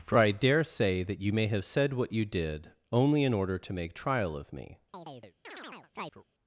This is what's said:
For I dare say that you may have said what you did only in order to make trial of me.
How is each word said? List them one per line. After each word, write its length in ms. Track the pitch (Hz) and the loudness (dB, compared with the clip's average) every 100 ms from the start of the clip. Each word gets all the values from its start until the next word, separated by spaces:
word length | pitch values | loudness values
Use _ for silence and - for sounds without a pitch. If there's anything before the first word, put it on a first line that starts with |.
For 160 | - 123 | 4 6
I 140 | 107 | 6
dare 320 | 101 131 151 | 4 4 4
say 400 | 151 - 104 92 | 0 0 2 2
that 180 | 90 90 | -2 -2
you 100 | 101 | 0
may 160 | 110 107 | 2 2
have 160 | 107 | 0
said 300 | - 143 139 | 0 0 0
what 180 | 127 120 | 0 -2
you 140 | 110 | -2
did 460 | 104 95 80 76 78 _ _ | -2 -2 -2 -4 -12 _ _
only 320 | 117 139 151 | 2 4 4
in 100 | 135 | 2
order 240 | 110 95 92 | 2 0 -4
to 160 | - | -4
make 200 | 92 85 | -6 -6
trial 420 | - 139 127 92 | -6 -4 -2 -2
of 160 | 73 - | -4 -10
me. 300 | 65 - - _ 180 160 131 110 _ - - 320 247 165 - 170 95 - _ | -14 -14 -20 _ -16 -14 -16 -20 _ -18 -16 -16 -18 -18 -12 -12 -14 -20 _